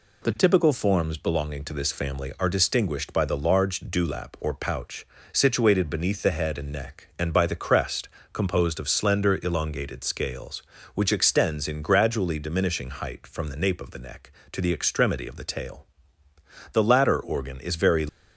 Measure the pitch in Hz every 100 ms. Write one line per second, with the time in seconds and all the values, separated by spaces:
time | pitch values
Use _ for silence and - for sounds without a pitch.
0 | _ _ - - 175 175 160 135 101 95
1 | 80 78 87 82 76 73 71 73 71 -
2 | 69 67 67 - 92 92 - 127 95 71
3 | - 82 76 73 80 95 98 - - 90
4 | 80 69 - - 76 73 - 73 - -
5 | - - - - 135 120 110 95 82 78
6 | 90 101 98 80 80 73 71 71 69 -
7 | - - 85 82 85 82 - 110 - -
8 | - - - - 95 95 85 80 73 -
9 | 107 101 101 95 92 85 78 73 69 -
10 | - - 69 64 55 - _ - - -
11 | 104 95 - 147 95 76 73 76 76 95
12 | 113 117 90 78 76 87 92 - 64 67
13 | 65 - - - 76 71 95 90 62 -
14 | 60 - - _ - - 90 82 - -
15 | 120 71 60 64 65 - 64 - - _
16 | _ _ _ _ _ - - 113 107 127
17 | 135 76 - 76 65 65 87 82 95 82
18 | 73 _ _